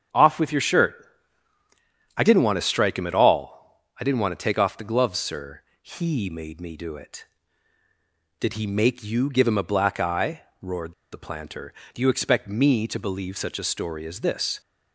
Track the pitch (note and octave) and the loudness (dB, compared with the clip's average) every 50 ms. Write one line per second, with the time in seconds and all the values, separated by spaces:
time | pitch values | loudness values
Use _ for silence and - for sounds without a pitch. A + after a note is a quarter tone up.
0 | _ _ - A#2 C#3+ D#3 - - D#3+ C#3 D3 C#3+ - - - E3 G#2+ E2 - - | _ _ 4 6 6 6 6 2 -2 0 0 -2 0 2 4 4 4 4 0 -12
1 | - _ _ _ _ _ _ _ _ _ _ _ _ _ _ _ _ _ _ _ | -20 _ _ _ _ _ _ _ _ _ _ _ _ _ _ _ _ _ _ _
2 | _ _ _ - A#2+ F#3+ A3+ G3 C3 G#2+ G2+ F2+ - - - - A2 G2 - - | _ _ _ 2 6 6 6 6 6 4 2 0 -2 -2 2 2 2 2 2 -2
3 | F2+ F2 F2 G2 A#2+ A2+ E2+ D2 C#2 - - - _ _ _ _ _ _ _ - | -4 0 4 6 6 6 6 4 -2 -12 -18 -20 _ _ _ _ _ _ _ -4
4 | G#2 C3+ C3+ A#2+ G#2 F#2+ F2 - - A2+ G2+ G#2 G2+ F#2+ - - G#2+ G2+ A2+ B2 | -2 -2 0 0 0 -2 -2 -2 -4 -2 0 2 0 0 -2 -8 -8 -2 0 0
5 | B2+ G#2 F#2 - - - E2 D2 C#2+ C#2+ - - _ _ _ _ _ - - - | 0 0 -2 -6 -8 -6 -8 -10 -10 -12 -18 -20 _ _ _ _ _ -20 -10 -6
6 | E3+ E3+ D#3+ B2 G2+ F#2 D#2+ E2 D#2+ D#2 D#2 D#2 F2+ E2+ D#2+ D2+ E2+ E2 D2+ C#2 | -4 -2 -2 -2 -4 -4 -6 -8 -10 -10 -10 -10 -10 -10 -10 -10 -10 -10 -10 -10
7 | - _ - - - _ _ _ _ _ _ _ _ _ _ _ _ _ _ _ | -14 _ -20 -20 -20 _ _ _ _ _ _ _ _ _ _ _ _ _ _ _
8 | _ _ _ _ _ _ _ _ - A2 - A2 A2 G2+ G2+ G#2 G#2+ B2+ B2 - | _ _ _ _ _ _ _ _ -4 -4 -4 -4 -4 -2 0 2 2 2 2 0
9 | A2 G#2 A2+ A#2+ C3 C#3+ C3+ B2+ A#2+ A#2 G#2+ G#2 F#2 - G#2 F#2+ G2 G2 - - | -8 -4 -2 -2 -2 0 2 2 2 4 2 0 0 0 0 2 2 0 0 0
10 | F#2 F2 F2 F2 G2 C#3+ E3 - _ _ _ _ - F#2 F2+ F2 E2 E2 E2 _ | -4 -2 0 -2 -2 -2 -4 -10 _ _ _ _ -8 -8 -6 -6 -6 -10 -12 _
11 | _ _ - - - - E2 D#2 D#2 D2 - C2+ C#2 C#2+ _ - - - _ - | _ _ -18 -16 -12 -10 -10 -10 -10 -12 -12 -12 -12 -14 _ -20 -20 -18 _ 0
12 | B2 C3 B2+ - - - C3 A#2 - G2+ G2+ A2 C3+ D3 C3 A2 G#2+ G#2+ - A2 | 0 0 2 0 2 0 0 0 0 -6 0 2 4 4 4 2 0 -2 -4 -4
13 | F#2+ G#2 F#2+ G2 F#2+ F#2 G2 - - F2+ - - F2+ - - - F#2+ E2+ D#2+ D#2 | -4 -4 -4 -4 -6 -6 -6 -6 -8 -8 -6 -6 -6 -6 -4 -4 -6 -6 -6 -8
14 | D#2+ D#2+ F2+ G#2+ C#3 F3+ - - - - - - _ _ _ _ _ _ | -8 -10 -8 -4 -4 -4 -4 -2 -6 -6 -6 -10 _ _ _ _ _ _